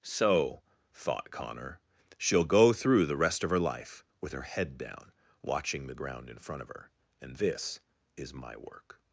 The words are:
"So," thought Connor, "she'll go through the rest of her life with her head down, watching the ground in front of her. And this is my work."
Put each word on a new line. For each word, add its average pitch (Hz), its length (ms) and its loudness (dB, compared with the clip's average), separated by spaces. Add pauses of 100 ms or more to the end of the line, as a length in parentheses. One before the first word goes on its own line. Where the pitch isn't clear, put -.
"So," 85 600 2 (320)
thought - 380 -6
Connor, 60 480 -10 (380)
"she'll 87 280 4
go 110 280 8
through 113 320 4
the 71 120 -2
rest 82 260 0
of 87 60 -2
her 90 100 4
life 62 440 -4 (160)
with - 120 -8
her 67 120 -8
head 73 340 -6
down, 60 340 -12 (320)
watching 69 440 -4
the 65 80 -10
ground 64 340 -8
in 57 100 -16
front 73 220 -10
of 55 80 -14
her. - 220 -18 (300)
And 65 160 -14
this - 440 -2 (360)
is 65 160 -12
my 60 240 -14
work." - 440 -18 (120)